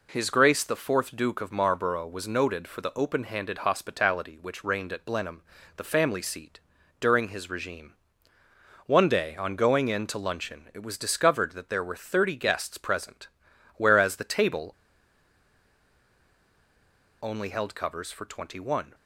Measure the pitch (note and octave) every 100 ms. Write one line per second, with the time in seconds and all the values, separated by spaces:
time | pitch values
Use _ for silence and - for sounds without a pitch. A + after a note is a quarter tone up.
0 | _ B2 A2+ B2 C#3 D3 - A2 - C3+
1 | B2 A#2 A#2+ - G2 G2+ G2 F2+ F#2 F2
2 | E2+ F2+ G2 A2+ C#3 F#2+ F2+ - F#2 B2
3 | C#3+ C#3+ A2 A2 G2+ G2 G2+ F#2+ - -
4 | G2+ F2+ E2+ D#2 F2+ - G2+ G2 F#2 F#2
5 | - A2+ F#2 D#2+ _ - - - - D#3
6 | D#3 F#2+ - - D#2 - _ _ _ _
7 | A#2+ A#2+ A2 G2+ F2+ F2+ F2 E2+ D2+ _
8 | _ _ _ _ _ _ - - - D3+
9 | F3+ G#2+ D#2 E2 F#2+ G2 A2+ C#3 B2+ G#2
10 | G#2+ G#2+ G2 F2+ - D2 D#2 - A2 G#2
11 | A2+ - E3 C#3 F2+ F2+ F2+ G2 F2+ F2
12 | - F#3 G3 C3+ G#2+ F2 - - - F#2
13 | - - - _ _ _ _ - G#2+ G#2+
14 | G2 - - - G#2+ E2 E2 _ _ _
15 | _ _ _ _ _ _ _ _ _ _
16 | _ _ _ _ _ _ _ _ _ _
17 | _ _ A2+ A2 G2+ G#2+ G#2 - E2+ E2
18 | F2+ - - - E2+ F#2 G2+ C#3+ D2+ -